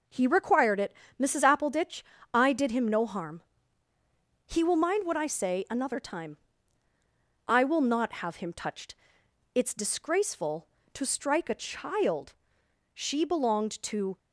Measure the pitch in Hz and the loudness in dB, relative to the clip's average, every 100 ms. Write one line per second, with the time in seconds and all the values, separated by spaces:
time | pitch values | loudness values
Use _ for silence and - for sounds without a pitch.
0 | _ - 254 359 - 320 233 196 202 - | _ 0 4 4 4 4 4 2 -2 -6
1 | - - 269 - 277 285 294 285 359 - | -20 -4 -2 4 6 6 2 0 -2 -8
2 | - - - 226 262 247 277 240 226 214 | -20 -20 0 4 4 4 0 2 2 2
3 | 226 190 160 170 _ _ _ _ _ _ | 0 -4 -8 -12 _ _ _ _ _ _
4 | _ _ _ _ _ 330 330 330 339 415 | _ _ _ _ _ 0 2 2 2 0
5 | 349 320 302 - 190 180 - 240 262 240 | 0 -2 -2 -2 -2 -2 -2 -4 -4 -6
6 | - 180 160 151 _ _ _ _ _ _ | -8 -10 -10 -14 _ _ _ _ _ _
7 | _ _ _ _ - 240 269 330 247 233 | _ _ _ _ 0 2 4 2 2 2
8 | 226 - 175 - 175 - 156 - - - | -2 -4 -10 -8 -10 -6 -8 -8 -20 -20
9 | _ _ _ _ _ 254 240 - 202 - | _ _ _ _ _ -2 -2 -4 -6 -6
10 | - 359 415 - 156 156 _ _ _ - | -2 -2 -2 -4 -6 -6 _ _ _ -6
11 | 269 - 277 302 330 214 - - - 403 | -4 -2 0 0 0 -6 -8 -12 -6 0
12 | 294 156 - _ _ _ _ _ _ - | 0 0 -8 _ _ _ _ _ _ -10
13 | - 285 311 339 240 214 214 - - 214 | -4 -2 0 0 2 0 -2 -6 -6 -4
14 | 190 190 _ | -4 -6 _